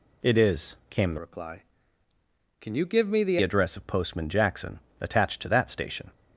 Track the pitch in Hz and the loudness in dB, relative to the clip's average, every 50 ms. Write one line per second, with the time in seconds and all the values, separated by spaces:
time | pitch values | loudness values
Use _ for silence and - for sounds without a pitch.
0 | _ _ _ _ - 127 113 113 110 101 87 78 - - - _ _ _ - - | _ _ _ _ 0 4 6 6 6 6 4 0 -4 -8 -8 _ _ _ -2 0
1 | 101 87 80 76 85 _ - 90 82 80 82 92 _ _ _ _ _ _ _ _ | 0 0 0 -4 -10 _ -14 -14 -12 -12 -14 -16 _ _ _ _ _ _ _ _
2 | _ _ _ _ _ _ _ _ _ _ _ _ - 113 107 135 175 170 220 226 | _ _ _ _ _ _ _ _ _ _ _ _ -10 -6 -4 -4 -4 0 2 0
3 | 226 196 214 214 214 190 180 170 98 85 - 101 92 90 - - - - - 95 | 2 2 0 0 2 2 2 2 0 2 2 2 2 2 -2 -8 -8 -4 -2 -2
4 | 87 - - 90 80 76 87 104 107 98 - - - - - - _ _ _ _ | -2 -2 -4 -4 -4 -2 2 2 2 2 0 -4 -10 -10 -12 -16 _ _ _ _
5 | - 95 - 113 101 - - - - 82 104 127 - - - - 78 - - - | -10 0 2 0 2 2 -2 -10 -2 0 0 0 0 0 -6 -6 -6 -6 -8 -12
6 | - - _ _ _ _ _ | -12 -14 _ _ _ _ _